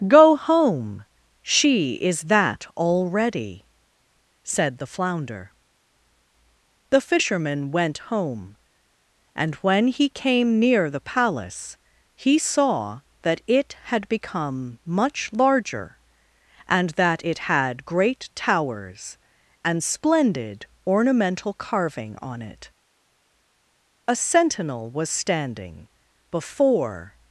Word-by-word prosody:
'Go 310 Hz, +6 st, +10 dB
home; 180 Hz, -, +1 dB, 0.4 s
she 225 Hz, -, +4 dB
is 175 Hz, -3 st, -2 dB
that 205 Hz, +4 st, +2 dB
already,' 175 Hz, -, -1 dB, 0.8 s
said 125 Hz, -3 st, -1 dB
the 140 Hz, -, -9 dB
flounder. 140 Hz, -, -6 dB, 1.4 s
The 270 Hz, 0 st, +5 dB
fisherman 155 Hz, -, -1 dB
went 165 Hz, -1 st, -2 dB
home, 120 Hz, -, -5 dB, 0.8 s
and 155 Hz, 0 st, -2 dB
when 200 Hz, +5 st, +2 dB
he 280 Hz, +3 st, +1 dB
came 245 Hz, -4 st, +1 dB
near 230 Hz, -8 st, +4 dB
the 140 Hz, -1 st, -9 dB
palace 245 Hz, -1 st, -3 dB, 0.4 s
he 280 Hz, +4 st, +3 dB
saw 210 Hz, -, 0 dB, 0.2 s
that 165 Hz, -1 st, -1 dB
it 260 Hz, +5 st, +1 dB
had 220 Hz, -5 st, -3 dB
become 130 Hz, -, -6 dB
much 205 Hz, -, -1 dB
larger, 260 Hz, -, 0 dB, 0.7 s
and 180 Hz, -1 st, +2 dB
that 170 Hz, 0 st, +1 dB
it 165 Hz, +2 st, -5 dB
had 135 Hz, -2 st, 0 dB
great 190 Hz, +9 st, -1 dB
towers 115 Hz, -, -3 dB, 0.5 s
and 165 Hz, -1 st, 0 dB
splendid 200 Hz, -, 0 dB, 0.2 s
ornamental 205 Hz, -1 st, +1 dB
carving 145 Hz, -, -5 dB
on 120 Hz, -3 st, -11 dB
it. 105 Hz, -5 st, -17 dB, 1.4 s
A 240 Hz, -, +2 dB
sentinel 190 Hz, -, +1 dB
was 155 Hz, +4 st, -4 dB
standing 110 Hz, -, -4 dB, 0.4 s
before 170 Hz, -, -1 dB
175 Hz, 100 wpm, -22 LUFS, -, 1.4 s, Go